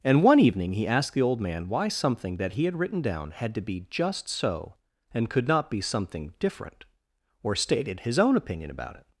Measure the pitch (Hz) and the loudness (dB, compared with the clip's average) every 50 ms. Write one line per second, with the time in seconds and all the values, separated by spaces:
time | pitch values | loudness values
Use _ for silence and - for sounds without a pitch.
0 | - 135 135 143 175 247 294 285 202 120 95 95 90 90 92 104 107 90 117 131 | 4 6 6 8 8 8 8 8 8 6 6 2 -2 -2 -2 -2 0 0 0 0
1 | 143 - - 135 127 123 127 113 101 87 82 80 85 92 104 143 202 214 - - | 0 0 0 2 2 2 2 0 -2 -4 -4 -4 -4 -4 -2 -2 -2 -2 -4 -2
2 | - 139 120 - - 92 90 90 95 95 92 135 160 180 180 160 175 - 233 180 | 0 0 0 -2 -4 -6 -4 -2 -4 -4 -2 -2 -2 -2 -2 -4 -4 -4 -4 -2
3 | 143 113 85 78 76 76 80 - 120 110 110 110 92 - 95 90 90 _ - - | -2 -2 -4 -4 -6 -8 -8 -6 -6 -4 -4 -6 -6 -4 -6 -6 -8 _ -4 -2
4 | 170 185 196 - - - - - - 110 87 78 82 90 - _ _ _ _ _ | -2 -2 -2 -6 -8 -8 -6 -2 -2 -2 -2 -4 -8 -12 -16 _ _ _ _ _
5 | _ _ - 117 113 - - 135 120 127 160 156 147 - 120 101 95 - - 107 | _ _ -2 -2 -2 0 0 0 2 2 0 0 0 -2 -6 -4 -4 -2 -4 -4
6 | 98 - - 80 76 78 - _ - 196 - - - - - _ - _ _ _ | -4 -4 -6 -10 -10 -10 -6 _ -4 -4 -2 -4 -14 -14 -14 _ -20 _ _ _
7 | _ _ _ _ _ _ _ _ - 107 104 - - - 151 131 135 - 98 95 | _ _ _ _ _ _ _ _ -4 -2 -2 -2 0 0 0 0 0 -4 -6 -6
8 | - 120 120 160 214 262 269 220 - - 90 80 78 73 71 67 60 62 - - | -4 -2 2 4 4 4 4 2 0 -2 -8 -8 -6 -10 -8 -8 -10 -10 -12 -16
9 | - _ _ _ | -20 _ _ _